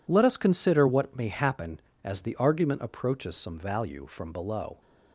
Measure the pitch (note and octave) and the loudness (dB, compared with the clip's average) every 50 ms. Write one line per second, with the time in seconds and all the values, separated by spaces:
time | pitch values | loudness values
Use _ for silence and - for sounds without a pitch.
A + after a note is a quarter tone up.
0 | _ - E3 G3+ A3+ B3+ - - - G3 F3+ - - F#3+ E3 D3 C#3+ C3 B2 C3+ | _ 2 4 6 6 4 4 4 2 2 4 4 4 4 6 6 6 6 4 2
1 | - - - B2+ A#2 G#2+ F#2 - C#3+ C#3 B2+ - E2+ E2 D#2+ - _ _ _ _ | 0 -2 -6 -6 -6 -6 -2 -2 -2 -2 -2 -4 -8 -10 -10 -12 _ _ _ _
2 | - G2 F#2+ - - A2+ - - A#2+ D3 D#3 D#3+ F3 C#3+ - D3+ - A#2 - - | -8 -6 -6 -4 -4 -6 -2 2 2 2 4 2 0 0 0 -4 -6 -10 -8 -4
3 | - B2 C3+ C3 - - - - - - E2 E2 F#2 G2 G2+ A2 A#2 D#2+ C#2+ C#2 | -4 -4 -4 -4 -4 -4 -4 -4 -4 -4 -8 -8 -6 -4 -4 -4 -4 -6 -8 -12
4 | C#2 - - - D#2+ D#2+ D#2+ E2+ F2 G2+ G#2+ G#2 - - - _ _ _ _ _ | -14 -16 -12 -12 -10 -8 -8 -8 -6 -6 -6 -6 -6 -8 -12 _ _ _ _ _
5 | _ _ | _ _